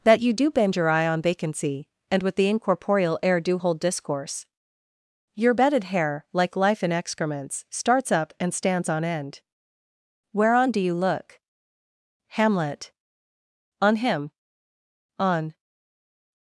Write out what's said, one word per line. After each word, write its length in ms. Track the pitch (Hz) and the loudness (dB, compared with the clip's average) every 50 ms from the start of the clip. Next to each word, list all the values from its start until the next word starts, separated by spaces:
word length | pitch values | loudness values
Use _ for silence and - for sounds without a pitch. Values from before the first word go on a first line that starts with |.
| _ | _
That 180 | 220 220 220 | 6 4 6
you 120 | 233 240 226 | 4 0 2
do 160 | 196 269 311 | 2 0 2
bend 260 | - 262 214 196 180 | 2 2 2 2 2
your 140 | 185 165 160 | 2 2 2
eye 180 | 156 160 160 | 2 2 2
on 140 | 165 160 165 | 0 -2 0
vacancy, 680 | 160 170 175 - - 156 151 - - 147 139 135 151 _ _ _ _ _ | 0 -2 -2 -2 -6 -6 -6 -4 -6 -6 -6 -6 -12 _ _ _ _ _
And 140 | 190 190 180 | -2 0 0
with 120 | 190 - | -2 0
the 120 | - 190 | 0 0
incorporeal 720 | 196 214 220 - - 180 - - - 202 202 180 165 160 - - | 2 0 -2 0 -2 -2 -2 0 0 0 2 2 0 -2 0 0
air 160 | 185 180 170 | 0 0 0
do 180 | 160 180 180 | 0 -2 -2
hold 240 | 180 180 180 170 156 | 0 0 -2 -2 0
discourse? 680 | - 175 185 - _ - 147 139 139 - - - - _ _ _ _ _ _ _ _ _ _ _ _ _ _ _ _ _ _ | -2 -2 -2 -4 _ -6 -6 -6 -6 -10 -12 -12 -14 _ _ _ _ _ _ _ _ _ _ _ _ _ _ _ _ _ _
Your 200 | 208 226 240 | 2 2 2
bedded 320 | 247 226 254 294 294 254 190 | 4 4 2 4 2 0 -2
hair, 420 | 180 190 185 160 151 147 151 _ _ | 0 -2 0 0 0 -2 -6 _ _
like 220 | - 180 180 180 - | 0 0 0 0 0
life 280 | 185 190 202 214 - | 0 2 2 2 0
in 100 | - 185 | -2 -2
excrements, 720 | 170 170 175 - - - 170 151 147 143 139 139 - - - _ | -2 -2 -4 -6 -6 -6 -4 -4 -4 -6 -8 -10 -12 -12 -12 _
Starts 400 | - - - - 247 269 254 - | -12 -4 0 2 2 2 2 0
up 220 | 202 160 156 _ - _ | 0 0 0 _ -6 _
and 120 | 180 180 | -6 -4
stands 360 | - - - 190 185 180 175 - | -4 -2 -2 -2 -2 -2 -2 -2
on 160 | 160 156 165 | -2 -2 -2
end. 360 | 170 170 156 139 139 - - _ _ _ _ _ _ _ _ _ _ _ _ _ _ _ _ _ _ | -4 -4 -6 -8 -10 -14 -18 _ _ _ _ _ _ _ _ _ _ _ _ _ _ _ _ _ _
Whereon 380 | - 202 214 220 233 247 254 254 | -2 0 2 2 4 2 2 2
do 100 | 214 208 | 0 0
you 140 | 185 180 170 | 0 0 0
look? 460 | 175 185 190 160 - - - - _ _ _ _ _ _ _ _ _ _ _ _ _ _ _ _ _ _ _ | 0 0 0 -2 -2 -6 -14 -20 _ _ _ _ _ _ _ _ _ _ _ _ _ _ _ _ _ _ _
Hamlet. 600 | - - 220 220 208 180 156 147 139 _ - - _ _ _ _ _ _ _ _ _ _ _ _ _ _ _ _ _ _ | -2 0 2 2 2 0 -2 -4 -6 _ -14 -20 _ _ _ _ _ _ _ _ _ _ _ _ _ _ _ _ _ _
On 160 | 196 208 226 | 2 2 2
him! 340 | 214 240 247 185 147 143 151 _ _ _ _ _ _ _ _ _ _ _ _ _ _ _ _ _ - | 2 0 -2 -2 -2 -4 -10 _ _ _ _ _ _ _ _ _ _ _ _ _ _ _ _ _ -2
On 360 | 190 190 180 165 160 156 156 _ _ _ _ _ _ _ _ _ _ _ _ _ _ _ _ _ | 0 0 0 0 -2 -6 -10 _ _ _ _ _ _ _ _ _ _ _ _ _ _ _ _ _